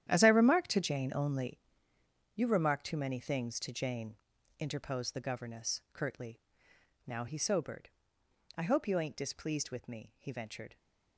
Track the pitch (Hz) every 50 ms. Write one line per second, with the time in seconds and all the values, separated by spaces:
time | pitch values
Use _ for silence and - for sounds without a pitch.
0 | _ - 180 170 214 220 220 226 226 247 311 359 - - - 202 170 - 147 139
1 | 131 131 - 143 143 147 139 135 127 120 - _ _ _ _ _ _ _ _ _
2 | _ _ _ _ _ _ _ 208 240 240 226 180 160 151 143 143 - - 170 151
3 | 139 135 131 123 - - 143 131 120 120 117 - - - 120 - 135 127 123 120
4 | 113 110 107 _ _ _ _ _ _ _ _ - 156 139 - 143 - - 135 127
5 | 123 - - 131 117 135 127 120 123 117 113 110 113 - - - _ _ _ -
6 | 151 131 - - 123 113 113 _ _ _ _ _ _ _ - _ _ _ _ _
7 | _ - 123 117 120 120 151 147 - - 208 175 135 - 117 - - - _ _
8 | _ _ _ _ _ _ _ _ _ _ - - 165 170 262 311 - 214 190 175
9 | 160 147 - - 139 - - - - 156 156 147 - - 127 120 - - 120 110
10 | - - _ _ _ 143 123 123 113 104 - - 110 - - _ _ _ _ _
11 | _ _ _